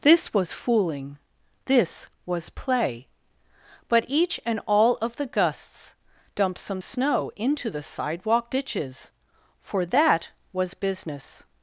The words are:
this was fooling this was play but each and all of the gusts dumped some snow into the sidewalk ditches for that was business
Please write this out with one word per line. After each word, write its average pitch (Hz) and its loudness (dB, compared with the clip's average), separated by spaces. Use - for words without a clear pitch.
this 320 4
was 185 0
fooling 147 -2
this 254 2
was 175 -4
play 156 -2
but 226 2
each 320 0
and 220 -2
all 220 4
of 226 -4
the 285 -2
gusts - -2
dumped 185 0
some 190 -4
snow 220 -2
into 254 -2
the 151 -4
sidewalk 170 -2
ditches 165 -4
for 185 -2
that 240 2
was 185 -2
business 175 -6